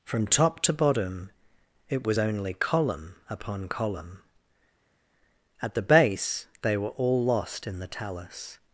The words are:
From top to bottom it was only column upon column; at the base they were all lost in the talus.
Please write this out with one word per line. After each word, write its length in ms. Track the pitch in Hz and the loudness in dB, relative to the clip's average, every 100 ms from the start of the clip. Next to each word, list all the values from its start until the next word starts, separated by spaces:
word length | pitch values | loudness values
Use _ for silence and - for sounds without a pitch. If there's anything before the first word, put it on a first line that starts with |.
From 240 | - 120 104 | -2 0 2
top 320 | - 160 - | 4 4 2
to 120 | - | -2
bottom 580 | 151 147 127 92 92 95 _ _ _ _ _ _ | 4 4 4 0 -6 -12 _ _ _ _ _ _
it 160 | 135 | -2
was 140 | 113 107 | 2 2
only 380 | 110 107 98 | 2 0 -4
column 640 | 92 - 165 151 76 80 - - | -4 0 2 2 -2 -10 -16 -12
upon 380 | 107 - 101 92 | -10 -6 -6 -6
column; 560 | - 110 90 87 95 _ _ _ _ _ _ _ _ _ _ _ _ _ _ | -4 -2 -4 -10 -18 _ _ _ _ _ _ _ _ _ _ _ _ _ _
at 120 | 117 | -4
the 80 | - | -4
base 680 | 98 156 123 95 - - - _ | 6 6 6 0 -6 -8 -12 _
they 140 | 110 104 | 0 0
were 200 | 104 - | -2 -2
all 280 | 127 127 | 2 2
lost 440 | 123 113 - - - | 2 2 0 -8 -8
in 100 | 92 | -8
the 100 | 90 | -8
talus. 720 | - 104 87 87 - - - _ | -8 -8 -8 -10 -14 -16 -18 _